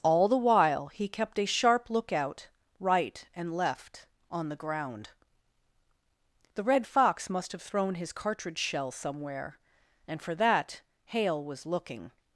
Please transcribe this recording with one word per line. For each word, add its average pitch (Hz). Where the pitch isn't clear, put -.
All 165
the 247
while 165
he 202
kept -
a 202
sharp 240
lookout, 180
right 185
and 170
left, 165
on 160
the 147
ground 147
the 208
Red 254
Fox 247
must 185
have 175
thrown 196
his 170
cartridge 190
shell 139
somewhere, 143
and 156
for 170
that 185
Hale 185
was 147
looking. 135